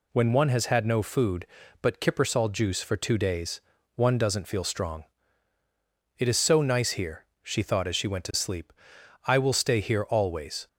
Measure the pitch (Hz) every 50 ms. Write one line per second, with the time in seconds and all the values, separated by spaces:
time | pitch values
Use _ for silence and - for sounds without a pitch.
0 | _ _ _ 123 117 117 117 135 151 143 123 123 - - 127 120 107 110 117 113
1 | 98 - - 139 123 104 90 90 - _ - - - - _ _ - 123 - _
2 | - 170 - - 135 - - 123 113 110 98 - 113 98 92 - - - 110 95
3 | - - 120 104 104 95 90 85 85 - - - _ _ _ _ _ _ _ -
4 | 120 123 127 117 113 104 98 104 90 - - 98 85 - - - 95 82 78 80
5 | 78 _ _ _ _ _ _ _ _ _ _ _ _ _ _ _ _ _ _ _
6 | _ _ _ - 127 120 117 - - - 165 156 147 131 123 123 120 - - -
7 | 92 80 80 - _ _ _ _ _ - - 117 101 - 113 98 90 90 - -
8 | - 104 98 92 - - - - - - 95 85 - _ _ _ - - - -
9 | - - - _ _ - 127 135 131 139 123 - - - 123 110 95 - 113 104
10 | 101 - 120 110 101 92 82 80 73 67 - - - _ _